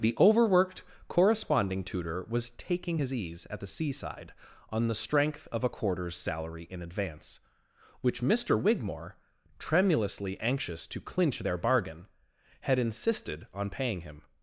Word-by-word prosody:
The 110 +2 +2
overworked 195 -4 +6 0.3
corresponding 175 - +3
tutor 90 -1 -4
was 115 +2 0
taking 175 +6 -3
his 140 -5 -1
ease 85 -9 -4
at 105 -1 -9
the 100 - -7
seaside 140 +7 -2 0.3
on 115 +1 0
the 115 - 0
strength 145 +7 0
of 115 +2 -3
a 125 - +3
quarter's 90 -6 -3
salary 80 0 -4
in 90 +1 -10
advance, 85 -2 -5 0.6
which - - +1
Mister - - +3
Wigmore, - - -1 0.4
tremulously 110 - +2
anxious 115 -8 -1
to - - -6
clinch 170 -8 0
their 90 - -2
bargain, 95 -5 0 0.5
had 130 -1 +2
insisted 115 - 0
on 100 0 -3
paying 115 -7 -2
him. 75 -2 -15
110 Hz, 140 wpm, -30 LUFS, 90-145 Hz, 0.6 s, overworked